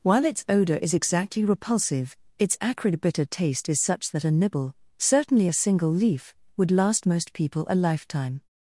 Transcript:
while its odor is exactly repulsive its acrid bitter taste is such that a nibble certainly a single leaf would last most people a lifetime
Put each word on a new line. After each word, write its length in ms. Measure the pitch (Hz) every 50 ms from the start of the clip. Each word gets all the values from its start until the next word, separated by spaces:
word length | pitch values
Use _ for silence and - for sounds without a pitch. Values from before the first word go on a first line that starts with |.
| _
while 220 | 185 196 254 294
its 180 | 320 240 - - -
odor 280 | 202 202 196 170 151
is 180 | - - 160 170
exactly 500 | 165 - - 180 175 190 202 - 220 214
repulsive 720 | 202 202 - - - 240 214 - - 147 131 127 131 - _ - - _ -
its 180 | - 190 - -
acrid 400 | - 233 254 - - 214 165 160
bitter 240 | - 175 - - 147
taste 420 | - - - 180 151 131 - - -
is 140 | 151 -
such 300 | - - 180 - - -
that 120 | - 156 -
a 80 | 160
nibble 420 | 156 160 190 208 - 143 135 131 - _ - - _ _
certainly 480 | - - 262 277 302 - 269 226 190
a 80 | 170
single 380 | 156 - - 208 196 175 170 160
leaf 420 | 160 180 226 226 156 131 - - _ _ - - _
would 160 | - 190 170
last 360 | 185 190 190 208 220 - -
most 260 | 185 170 170 - - _
people 320 | - 160 147 - 156 160
a 80 | - 185
lifetime 680 | 185 180 170 160 147 - _ - 147 131 127 131 143 _ _ _ _